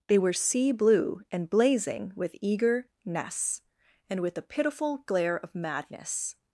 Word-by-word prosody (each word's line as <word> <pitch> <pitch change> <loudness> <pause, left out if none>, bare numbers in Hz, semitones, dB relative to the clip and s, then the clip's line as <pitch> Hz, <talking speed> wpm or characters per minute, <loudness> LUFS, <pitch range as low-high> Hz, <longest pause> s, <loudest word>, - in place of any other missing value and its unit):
They 205 - +7
were 185 -2 +3
sea 255 +9 +3
blue 220 -4 +4
and 175 -3 -4
blazing 225 -3 +3
with 175 -2 -5
eager 235 +4 +1 0.2
ness 170 -4 -2 0.5
and 190 -2 -3
with 175 -1 -3
the 165 - -7
pitiful 295 - -2
glare 175 -3 +1
of - - -12
madness. 155 -4 -4
200 Hz, 145 wpm, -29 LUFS, 175-250 Hz, 0.5 s, They